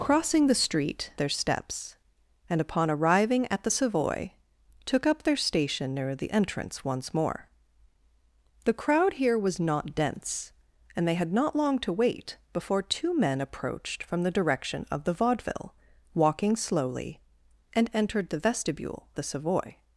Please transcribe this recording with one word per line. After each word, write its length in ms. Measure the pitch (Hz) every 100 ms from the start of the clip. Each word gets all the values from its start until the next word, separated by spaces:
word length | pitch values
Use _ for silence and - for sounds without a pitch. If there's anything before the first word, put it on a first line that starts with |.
Crossing 460 | - 294 - 320 285
the 80 |
street, 560 | 247 - 165 139 - - -
their 160 | 147
steps, 640 | - - - - - - - _ _ _ _ _
and 100 | 165
upon 320 | 156 170 160
arriving 560 | 147 160 185 220 254 254
at 140 | 196
the 80 | 226
Savoy, 640 | - 262 180 139 - 185 _ _ _ _ -
took 220 | - 262 -
up 160 | 302
their 140 | - 285
station 580 | - 170 143 - 131
near 180 | 135 135
the 160 | 135 -
entrance 500 | 214 190 - - -
once 300 | 135 131 -
more. 340 | 170 151 - - _ _ _ _ _ _ _ _ _ _ _
The 80 | -
crowd 400 | 220 - 302 381
here 260 | 320 262 226
was 220 | 190 175
not 340 | 165 151 -
dense, 560 | 151 151 - - - - _ _ _ _ -
and 100 | 170
they 80 |
had 160 | 170 165
not 240 | 202 311
long 240 | 294 294 262
to 140 | -
wait 420 | 180 240 - - - _
before 320 | 175 - 196
two 340 | 190 - 330 349
men 220 | 156 135
approached 640 | 135 - 127 - - -
from 200 | - 175
the 140 | 180 175
direction 480 | 160 131 - 139 -
of 140 | 147
the 80 | 160
Vaudeville, 600 | 170 233 247 - - - _ _ - _
walking 440 | 165 156 151 208 220
slowly, 640 | - 165 127 127 - - _ _ _ _ _
and 160 | 226 226
entered 360 | 214 214 214 175
the 120 | 156
vestibule 680 | 220 240 - 151 - - _
the 100 | -
Savoy. 540 | - 139 156 185 - - _